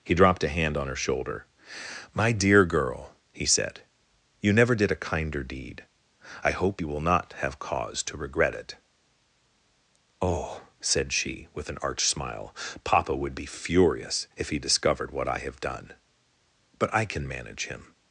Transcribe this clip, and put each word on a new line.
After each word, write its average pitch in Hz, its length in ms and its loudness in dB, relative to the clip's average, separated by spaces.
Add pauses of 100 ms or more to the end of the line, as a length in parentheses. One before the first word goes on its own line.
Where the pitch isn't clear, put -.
He - 100 -2
dropped 90 300 6
a 73 60 0
hand 78 280 -2
on 69 100 -4
her 65 80 -6
shoulder. 64 500 -4 (680)
"My 113 180 2
dear 98 340 8
girl," 76 480 -2 (180)
he 73 140 -6
said. - 360 0 (580)
"You 101 120 4
never 120 240 6
did 101 160 4
a - 160 -2
kinder 78 360 -2
deed. 64 420 -12 (580)
I 73 80 2
hope 92 300 -2
you 80 80 -4
will 73 140 -4
not 85 380 0
have 67 200 -6
cause 58 440 -4
to - 140 -8
regret 71 380 0
it." - 220 -12 (1400)
"Oh," - 460 -2 (120)
said 69 320 -2
she - 420 -4
with - 160 -10
an 69 120 -8
arch 69 240 -2
smile. 57 500 -4 (300)
"Papa - 300 4
would 69 200 -4
be 73 100 -8
furious 76 920 2
if - 140 -6
he 76 80 -2
discovered - 520 0
what 67 180 -4
I 64 100 -2
have 67 220 -8
done. - 340 -8 (840)
But - 140 0
I 110 140 0
can 73 200 -4
manage 62 400 -8
him." - 280 -14 (160)